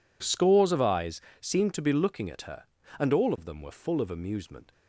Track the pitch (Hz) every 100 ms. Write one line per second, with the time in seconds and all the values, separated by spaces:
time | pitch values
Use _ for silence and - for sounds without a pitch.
0 | _ _ - - 180 202 190 170 117 90
1 | 85 82 - - - 185 208 180 147 143
2 | 190 - 95 71 - 73 - _ - -
3 | 143 147 254 143 82 76 71 - - 165
4 | 101 85 90 107 92 62 - _